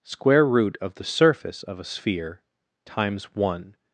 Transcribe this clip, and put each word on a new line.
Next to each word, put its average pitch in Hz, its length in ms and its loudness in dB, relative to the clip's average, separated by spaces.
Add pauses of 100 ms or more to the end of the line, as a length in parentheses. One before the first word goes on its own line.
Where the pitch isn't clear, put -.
Square 143 440 4
root 120 340 2
of 95 140 -8
the - 100 -16
surface - 600 0
of 95 140 -12
a 90 60 -14
sphere 82 580 -6 (440)
times 101 500 -6
one. 95 400 -4 (180)